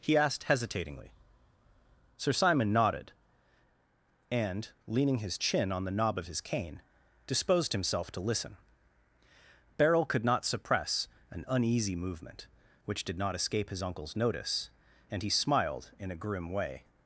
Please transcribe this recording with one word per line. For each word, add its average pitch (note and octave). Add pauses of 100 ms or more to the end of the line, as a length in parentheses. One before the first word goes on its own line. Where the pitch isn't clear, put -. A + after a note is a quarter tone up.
he D3+
asked D3
hesitatingly. E2+ (1040)
Sir -
Simon C3+
nodded, G#2+ (1160)
and, G#2+ (180)
leaning C3
his G2
chin G#2+
on F#2
the F#2
knob G#2+
of E2+
his E2+
cane, F#2+ (460)
disposed E3+
himself F2+
to -
listen. - (1200)
Beryl E3
could A2+
not A#2+
suppress - (240)
an F2
uneasy A#2
movement, F2 (380)
which -
did F2
not F#2+
escape G2+
his F#2+
uncle's D#2
notice, G#2 (420)
and G#2
he G#2
smiled F2
in F#2+
a F2+
grim F2
way. D#2 (240)